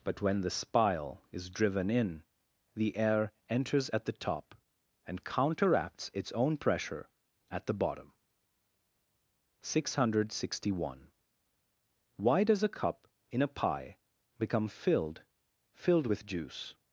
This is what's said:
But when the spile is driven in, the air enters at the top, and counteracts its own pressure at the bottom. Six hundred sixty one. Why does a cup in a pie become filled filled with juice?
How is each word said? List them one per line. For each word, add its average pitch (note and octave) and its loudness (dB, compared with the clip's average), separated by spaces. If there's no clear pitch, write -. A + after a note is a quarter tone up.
But - -4
when G2+ 2
the F2+ 0
spile F2+ 0
is F2+ -8
driven G2 0
in, G#2 -2
the G#2+ 0
air G#2+ 2
enters C3 0
at A2 -2
the A#2 -2
top, - -6
and F2+ -8
counteracts C#3+ 0
its - -6
own C#3+ 0
pressure F2 -2
at F#2 -8
the A#2 0
bottom. C#2+ -2
Six - -2
hundred A2 2
sixty - -4
one. C2+ -4
Why B2+ 4
does G#3 4
a G#3 0
cup - -2
in A#2+ 0
a C#3+ 2
pie C#2+ -4
become G#2+ 0
filled F#2+ 0
filled E3 2
with G#2+ 0
juice? E2+ -8